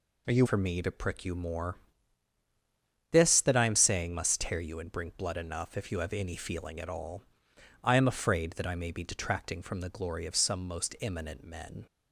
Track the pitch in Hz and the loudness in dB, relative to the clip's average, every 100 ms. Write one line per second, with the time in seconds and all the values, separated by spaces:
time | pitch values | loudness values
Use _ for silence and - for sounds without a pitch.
0 | _ _ - 123 127 104 92 87 90 - | _ _ 2 6 6 4 2 0 -2 -2
1 | - - 95 90 85 82 87 - _ _ | -4 -4 -4 -4 -4 -2 -4 -6 _ _
2 | _ _ _ _ _ _ _ _ _ _ | _ _ _ _ _ _ _ _ _ _
3 | _ 165 165 - - 127 117 107 - 95 | _ 6 8 6 6 4 4 6 4 4
4 | 85 87 80 - - 85 82 80 87 - | 0 -2 0 0 -2 -4 -4 -8 -8 -6
5 | 85 - 92 85 82 80 82 104 - 95 | -8 -6 -4 -4 -6 -8 -6 -8 -4 -4
6 | 85 101 92 85 - 82 76 80 85 82 | -2 -2 -4 -6 -6 -6 -6 -8 -8 -6
7 | 80 92 _ _ _ - - - 120 127 | -8 -12 _ _ _ -20 -20 -4 2 4
8 | 131 - - 87 82 - 90 87 85 85 | 4 2 2 2 0 -4 -4 -2 -4 -6
9 | 85 - - 95 - 90 - 95 87 - | -8 -8 -2 -4 -4 -10 -6 -6 -6 -4
10 | 90 82 85 - - 92 90 85 - - | -4 -4 -2 0 0 0 -4 -4 -6 -4
11 | 113 85 76 78 - 80 80 98 110 _ | -6 -6 -8 -12 -14 -14 -12 -14 -16 _
12 | _ | _